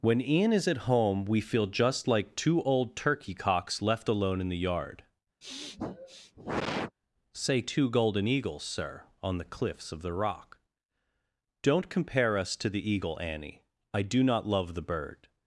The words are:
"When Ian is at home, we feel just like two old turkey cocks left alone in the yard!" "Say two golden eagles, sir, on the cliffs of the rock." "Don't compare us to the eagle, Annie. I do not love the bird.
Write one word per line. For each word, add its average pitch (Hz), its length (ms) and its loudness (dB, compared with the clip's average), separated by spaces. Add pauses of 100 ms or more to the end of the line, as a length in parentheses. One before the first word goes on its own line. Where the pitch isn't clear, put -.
"When 113 180 4
Ian 156 320 4
is 196 160 2
at 120 220 0
home, 104 360 4
we 107 160 2
feel 107 260 0
just 120 400 0
like 110 280 2
two 165 280 2
old 127 320 0
turkey 143 400 -2
cocks - 480 0
left 110 260 0
alone 98 320 0
in 92 80 -2
the 90 80 -2
yard!" 87 460 -2 (2250)
"Say 131 300 0
two 135 260 0
golden 110 380 2
eagles, 113 360 -2
sir, 71 420 -8 (180)
on 92 160 -2
the 82 60 -6
cliffs - 460 -6
of 80 120 -10
the 87 100 -4
rock." 98 480 -4 (1000)
"Don't 170 260 2
compare 123 480 0
us 95 200 -2
to - 120 -4
the 101 220 -2
eagle, 87 300 -2
Annie. 78 440 -8 (300)
I 101 80 0
do 127 200 2
not 113 240 2
love 92 280 0
the 85 80 -6
bird. 78 460 -6 (180)